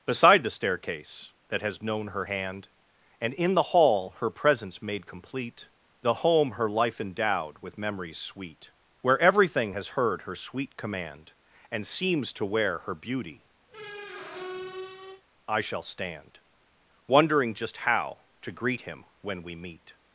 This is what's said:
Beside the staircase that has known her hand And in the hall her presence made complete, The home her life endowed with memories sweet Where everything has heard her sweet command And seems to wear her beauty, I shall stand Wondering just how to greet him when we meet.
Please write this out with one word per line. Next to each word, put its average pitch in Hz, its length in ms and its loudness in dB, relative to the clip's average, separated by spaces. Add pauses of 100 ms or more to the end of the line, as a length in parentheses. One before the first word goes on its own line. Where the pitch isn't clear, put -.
Beside 170 340 8
the 117 80 -2
staircase - 840 -4 (160)
that 101 120 -2
has 104 220 -4
known 107 240 -2
her 98 180 -6
hand 95 460 -6 (500)
And 117 140 -2
in 175 220 2
the 165 200 2
hall 110 440 6
her 113 120 -2
presence 127 500 0
made 104 260 -6
complete, 120 640 -12 (340)
The 117 120 4
home 156 360 4
her 107 180 0
life 110 320 0
endowed 92 580 -2
with 90 180 -12
memories 98 400 -6
sweet - 540 -12 (300)
Where 127 180 4
everything 170 540 4
has 95 180 -6
heard 110 340 0
her 92 120 -8
sweet - 420 -8
command 82 560 -8 (400)
And 107 160 -4
seems 175 460 0
to 107 120 -2
wear 98 340 0
her 92 160 -6
beauty, 104 500 -8 (2000)
I 110 120 0
shall 95 220 -6
stand 80 560 -10 (680)
Wondering 143 440 4
just 107 260 -6
how 101 400 0 (240)
to - 100 -8
greet 120 300 -4
him 71 220 -12 (180)
when 95 200 -6
we 85 140 -10
meet. 85 400 -14 (180)